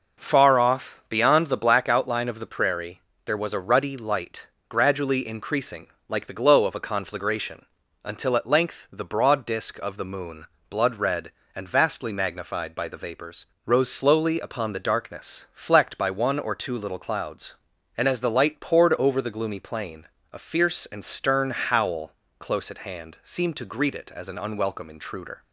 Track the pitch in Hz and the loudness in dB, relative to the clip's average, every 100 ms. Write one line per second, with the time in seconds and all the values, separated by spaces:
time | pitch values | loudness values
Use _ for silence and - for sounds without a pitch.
0 | _ _ - 143 139 127 120 131 - - | _ _ 4 8 8 8 4 2 -4 -20
1 | _ 110 120 156 160 123 117 120 - 123 | _ 2 6 6 4 2 4 4 4 2
2 | - 120 120 110 110 - 101 87 85 87 | 2 -2 -2 -6 -10 -2 0 0 -6 -12
3 | _ _ - 107 104 101 92 127 139 131 | _ _ -4 -2 -2 -4 2 2 2 -8
4 | 107 101 85 - - _ _ 113 131 139 | -4 -4 -4 -16 -20 _ _ 2 2 2
5 | 139 131 113 113 - 143 - 82 - _ | 0 0 -2 -8 -4 -6 -6 -14 -18 _
6 | _ 107 - 95 131 139 101 92 - 104 | _ -4 -4 2 6 6 6 -2 -4 -4
7 | 98 101 101 110 - - _ _ _ _ | -4 -4 -2 -2 -6 -10 _ _ _ _
8 | - 104 131 120 117 151 170 - - 95 | -10 -4 0 0 2 2 2 -6 -16 -10
9 | 90 107 131 143 117 113 - - 101 98 | -4 2 4 2 0 -6 -6 -8 -8 -6
10 | 95 95 87 80 82 _ _ 104 120 110 | -8 -6 -8 -12 -18 _ _ 0 0 2
11 | 101 87 82 _ _ 101 92 127 156 - | -2 -2 -6 _ _ -12 0 2 2 0
12 | 117 101 95 87 87 90 82 82 85 85 | -6 -2 -4 -4 -8 -6 -6 -6 -8 -8
13 | 90 85 85 - - _ - 123 131 - | -10 -10 -14 -14 -20 _ 2 2 2 2
14 | 131 156 160 160 - - 110 95 104 113 | 4 4 2 -2 -6 -4 -4 -2 -2 -2
15 | - 82 - - - - - 160 - - | -4 -14 -12 -14 -16 -18 4 4 4 -2
16 | 98 95 123 143 110 104 - 120 101 92 | -4 0 0 0 -4 -6 -4 -4 -4 -6
17 | - 104 80 78 - - _ _ _ - | -4 -4 -4 -8 -16 -18 _ _ _ -2
18 | 135 127 123 113 151 - - 165 170 160 | 0 2 2 2 2 0 2 6 6 6
19 | 135 131 117 110 110 101 - 113 95 80 | 2 2 -2 -4 -4 -4 -6 -6 -6 -12
20 | 78 _ _ - - 165 175 - - 104 | -20 _ _ -18 -6 0 0 0 -8 -10
21 | - - 135 135 135 - - 120 101 82 | -8 -2 0 0 0 -4 0 2 2 -2
22 | 78 _ _ _ - 104 - 101 101 90 | -8 _ _ _ -4 -4 -4 -12 -10 -10
23 | 80 - - - 175 147 107 110 143 - | -12 -18 -10 -2 -2 -2 -10 -4 -4 -4
24 | - - 90 92 107 104 98 92 82 78 | -12 -12 -10 -8 -6 -2 -2 -2 -12 -12
25 | - 98 87 - _ | -10 -10 -10 -16 _